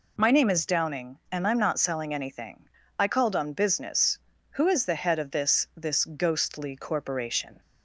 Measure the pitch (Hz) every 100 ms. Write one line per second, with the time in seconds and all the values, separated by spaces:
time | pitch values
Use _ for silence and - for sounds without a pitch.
0 | _ - 220 285 233 175 - 170 160 139
1 | 123 135 _ 180 190 240 202 - - 160
2 | 151 147 135 - 110 - - _ _ -
3 | 202 262 233 185 151 147 202 - 117 -
4 | - - _ _ _ - 339 359 - 156
5 | 180 156 143 151 143 - - - 156 143
6 | 160 147 175 156 - - 143 135 - 147
7 | 139 131 117 - - 104 _ _